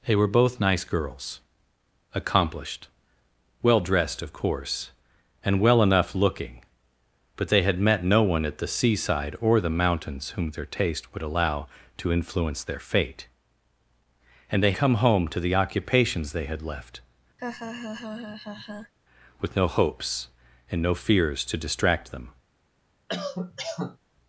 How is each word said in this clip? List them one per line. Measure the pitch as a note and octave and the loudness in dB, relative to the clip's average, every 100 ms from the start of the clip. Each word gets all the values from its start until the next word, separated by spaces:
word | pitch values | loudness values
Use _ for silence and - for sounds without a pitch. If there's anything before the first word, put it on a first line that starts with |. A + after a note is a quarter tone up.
| - | 2
They | |
were | G#2 G#2 | 2 4
both | A#2+ B2 B2 | 4 4 2
nice | G2 F#2 | 0 0
girls, | - E2 C#2+ C2+ - - _ _ _ _ _ _ _ | -2 -4 -4 -8 -14 -14 _ _ _ _ _ _ _
accomplished, | - - G2 E2 D#2 - - - _ _ _ _ _ _ _ | -8 2 2 2 -4 -12 -14 -16 _ _ _ _ _ _ _
well | A#2 A2+ | 4 4
dressed | F2 F#2 D#2+ - | 4 2 2 -4
of | D#2 | -10
course, | - F#2+ C#2+ C#2 - - _ _ _ _ _ | -4 -2 -2 -6 -10 -10 _ _ _ _ _
and | G2+ G2 | -2 4
well | A2 A#2+ | 6 6
enough | G2+ F#2+ F2+ | 6 4 2
looking; | F#2+ G2 - B1 A#1+ _ _ _ _ _ _ _ | 2 2 0 -12 -12 _ _ _ _ _ _ _
but | - F2 | -8 2
they | G#2 | 4
had | F#2 F2+ | 4 2
met | G#2 G#2 | 2 2
no | F2+ G#2+ | 4 4
one | G#2 D#2+ | 4 0
at | D#2 - | -2 -4
the | E2 | -6
seaside | - A#2+ G#2 - D2+ D2 - | 0 0 0 -2 -2 -4 -2
or | A2+ A2+ | 2 2
the | F2 | 2
mountains | E2 F2+ E2+ - C#2 - | 2 2 0 -4 -10 -8
whom | - E2 | -6 -6
their | D#2 | -6
taste | D2 - F#2 D#2 - | -10 -2 -2 -2 -10
would | F#2 | -10
allow | D#2 E2 E2+ D2 C#2+ - _ - | -4 0 0 -2 -8 -18 _ -6
to | F2 | 0
influence | E2+ E2 F#2 D#2+ C#2+ | 0 0 -2 -2 -4
their | - C#2+ | -8 -10
fate, | - G#2 C#2+ - - _ _ _ _ _ _ _ _ _ _ _ _ | -2 0 0 -8 -20 _ _ _ _ _ _ _ _ _ _ _ _
and | G2+ | 2
they | G2+ | 2
come | F2+ C#3 A2 | 2 2 4
home | B2 G2+ E2 | 4 4 2
to | - | -2
the | F2 | 0
occupations | F#2 F#2+ G2 - B2+ A#2 F2 D2 | 0 0 -4 2 2 2 -2 -4
they | E2+ | -6
had | D2 D#2 | -6 -6
left, | D#2 D2 - - _ _ _ _ A#3+ A#3 A3+ A#3+ A#3 A3 A#3 A3 A3 G#3 G#3+ G#3 G#3+ G#3 A3+ _ _ _ - _ | -8 -10 -14 -20 _ _ _ _ -12 -10 -12 -10 -12 -12 -12 -12 -14 -14 -14 -16 -14 -16 -16 _ _ _ -20 _
with | F#2 G2 | -4 0
no | F2+ | 2
hopes | - E2 - - - - _ _ _ _ | 2 2 0 -10 -10 -12 _ _ _ _
and | F2 | -2
no | E2+ F2 | 0 -2
fears | - G2+ D#2+ C#2 - | 2 2 2 -2 -6
to | E2+ | -6
distract | D2 - F#2+ E2 - | -6 0 2 2 -4
them. | - - _ _ _ _ _ _ _ _ - C#5+ - - - - - - - _ _ | -16 -16 _ _ _ _ _ _ _ _ -8 -6 -8 -10 -10 -10 -8 -8 -10 _ _